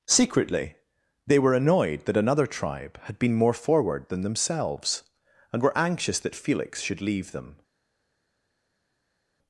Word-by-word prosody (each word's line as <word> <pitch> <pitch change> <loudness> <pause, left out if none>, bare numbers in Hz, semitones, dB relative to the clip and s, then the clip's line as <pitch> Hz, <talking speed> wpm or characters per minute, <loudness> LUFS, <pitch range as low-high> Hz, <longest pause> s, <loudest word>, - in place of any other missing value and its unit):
Secretly 250 -1 +3 0.5
they 145 -1 +6
were 135 -1 +4
annoyed 135 - +2
that 105 - 0
another 135 +8 +3
tribe 70 - -8
had 110 - -12
been 120 -2 +2
more 115 +1 +4
forward 120 - 0
than 90 0 -5
themselves, 105 +2 -2 0.5
and 115 - -2
were 140 - +2
anxious 170 0 0
that - - -7
Felix - - -3
should - - -5
leave 100 -2 -4
them. 60 -7 -13
115 Hz, 135 wpm, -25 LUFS, 95-140 Hz, 0.5 s, they